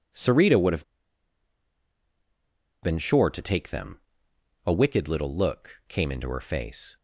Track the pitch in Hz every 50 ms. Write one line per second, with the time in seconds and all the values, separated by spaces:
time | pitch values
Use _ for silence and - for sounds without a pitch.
0 | _ _ _ - - - 123 143 190 208 143 101 87 90 85 78 - _ _ _
1 | _ _ _ _ _ _ _ _ _ _ _ _ _ _ _ _ _ _ _ _
2 | _ _ _ _ _ _ _ _ _ _ _ _ _ _ _ _ - 90 82 80
3 | - - - 143 101 80 - - - - 101 85 - - - - - - 90 -
4 | _ _ _ _ _ _ _ _ _ _ _ _ _ - 85 90 131 147 - 104
5 | 73 71 82 73 73 69 69 87 98 85 - _ - - - - _ _ - 104
6 | 85 71 67 64 64 64 64 64 - - 78 69 58 55 - - - - - _